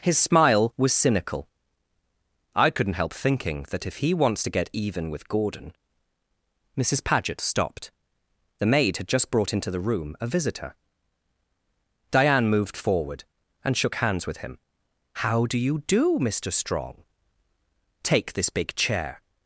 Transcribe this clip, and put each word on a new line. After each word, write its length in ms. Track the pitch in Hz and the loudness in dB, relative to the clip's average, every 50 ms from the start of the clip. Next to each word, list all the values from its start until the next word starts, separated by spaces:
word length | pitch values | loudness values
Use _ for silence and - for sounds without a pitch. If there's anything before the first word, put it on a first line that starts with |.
His 160 | - 180 165 | 2 2 2
smile 560 | - - - 175 165 160 139 113 104 110 117 _ | 2 2 4 6 6 8 8 6 6 4 2 _
was 160 | - 131 131 - | 0 0 2 2
cynical. 540 | - - 135 110 92 - - - 69 71 _ _ _ _ _ _ _ _ _ _ _ _ _ _ _ _ _ _ _ _ _ _ | 2 4 4 4 2 0 -2 -8 -8 -8 _ _ _ _ _ _ _ _ _ _ _ _ _ _ _ _ _ _ _ _ _ _
I 160 | 98 127 160 | 2 2 2
couldn't 280 | - - 117 98 87 90 | 4 0 -2 -2 0 -2
help 140 | 85 80 - | -2 -4 -4
thinking 540 | - - 135 135 127 - 87 76 73 71 - | -2 0 0 0 0 -2 -4 -6 -6 -6 -6
that 160 | - 90 - | -8 -6 -6
if 120 | 95 - | -8 -6
he 180 | - 135 160 185 | -2 -2 0 2
wants 280 | 170 143 120 107 - | 2 2 2 2 -2
to 80 | - - | -4 -2
get 200 | - 95 87 - | -2 -2 -2 -2
even 400 | - 110 104 104 92 92 82 80 | -4 -4 -4 -4 -4 -4 -4 -4
with 160 | 76 76 - | -6 -8 -6
Gordon" 460 | _ - 107 107 101 - - - 78 - _ _ _ _ _ _ _ _ _ _ _ _ _ _ _ _ _ _ _ _ | _ 0 0 0 0 -4 -8 -14 -16 -18 _ _ _ _ _ _ _ _ _ _ _ _ _ _ _ _ _ _ _ _
Missus 240 | 135 127 - 147 - | -2 -2 0 -2 -2
Paget 400 | _ - 151 123 95 - - - | _ 0 0 0 0 -2 -6 -6
stopped. 500 | - - - - 87 - - - - - _ _ _ _ _ _ _ _ _ _ _ _ _ _ | -6 -4 0 -2 -2 -2 -4 -14 -18 -18 _ _ _ _ _ _ _ _ _ _ _ _ _ _
The 60 | 107 | 2
maid 320 | 110 131 151 135 98 87 | 2 4 4 2 0 -2
had 120 | - 95 - | -4 -4 -2
just 200 | - 117 - - | 0 -2 0 0
brought 240 | - 117 101 - - | 0 0 0 0 -2
into 180 | 101 - 98 | -4 -2 -2
the 100 | 90 90 | -4 -4
room 340 | 90 113 117 87 76 76 76 _ | -2 -2 -2 -2 -4 -8 -8 _
a 60 | 117 | -6
visitor. 500 | 120 131 180 151 120 - - - 65 - _ _ _ _ _ _ _ _ _ _ _ _ _ _ _ _ _ _ _ _ _ _ _ _ _ _ _ | -2 -2 -2 -2 -2 -6 -6 -14 -14 -14 _ _ _ _ _ _ _ _ _ _ _ _ _ _ _ _ _ _ _ _ _ _ _ _ _ _ _
Diane 380 | - 131 139 147 143 131 117 107 | 2 4 4 4 4 4 4 4
moved 280 | 107 104 104 95 - | 4 2 2 -2 -6
forward 480 | - - 110 98 85 76 71 71 71 - _ _ _ _ _ _ _ _ | -4 -2 0 0 0 -2 -4 -8 -12 -14 _ _ _ _ _ _ _ _
and 120 | 135 127 | -4 -2
shook 180 | - - 123 - | 0 -2 -2 -2
hands 300 | - 127 110 98 87 - | -2 -2 0 0 -2 -4
with 120 | 87 78 | -6 -8
him. 220 | - - - - _ _ _ _ _ _ _ _ _ _ _ _ | -8 -10 -12 -14 _ _ _ _ _ _ _ _ _ _ _ _
"How 300 | - - 110 113 117 120 | -4 -2 0 2 2 0
do 120 | 117 - | 0 0
you 260 | 120 123 131 151 156 - | 0 0 0 -2 -2 0
do, 300 | - 190 226 294 359 339 | 2 2 4 4 2 2
Mister 320 | 247 151 110 - - - 98 | 2 0 0 -2 -4 -6 -4
Strong? 540 | - - - - 95 78 64 64 - - _ _ _ _ _ _ _ _ _ _ _ _ _ _ _ _ _ _ _ _ | -4 -4 -4 -2 -4 -4 -4 -6 -14 -18 _ _ _ _ _ _ _ _ _ _ _ _ _ _ _ _ _ _ _ _
Take 340 | - - 156 117 - - - | -2 2 2 2 2 0 -4
this 140 | 101 92 | -2 -2
big 280 | - _ 95 82 - - | -2 _ -4 -4 -4 -2
chair." 480 | - - - 110 90 78 67 67 - _ _ _ _ _ | -4 -2 0 -2 -2 -4 -6 -10 -14 _ _ _ _ _